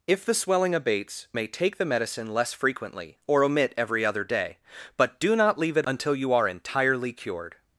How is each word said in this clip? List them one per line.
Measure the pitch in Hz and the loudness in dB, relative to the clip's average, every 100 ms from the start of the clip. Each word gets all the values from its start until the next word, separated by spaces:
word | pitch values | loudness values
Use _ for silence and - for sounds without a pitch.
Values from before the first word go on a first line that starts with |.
| - | 0
If | 185 | 0
the | - | 2
swelling | 226 - 185 185 | -2 2 2 2
abates, | 165 127 104 101 - - | 2 0 -2 -2 -14 -8
may | 120 110 | -6 -6
take | - 185 - | -2 -2 0
the | 180 | 0
medicine | 120 113 - 110 | 0 -2 -6 -4
less | 110 120 | -2 -2
frequently, | - 135 131 107 95 82 _ - | 0 -2 -2 -10 -12 -14 _ 0
or | 147 | 4
omit | 143 147 131 - | 4 4 0 0
every | 113 113 110 | -2 0 0
other | 104 | 0
day, | 101 117 85 - _ - - - | -2 -2 -2 -10 _ -20 -14 0
but | 127 _ | 0 _
do | 180 226 | 0 4
not | 214 151 | 2 2
leave | 165 151 | 0 0
it | 127 | 0
until | 131 147 | -4 -2
you | 139 131 | -2 2
are | 123 104 | 2 2
entirely | 90 - 135 131 127 123 | -2 -6 0 0 0 -4
cured. | 117 113 87 85 - _ | -8 -8 -8 -10 -18 _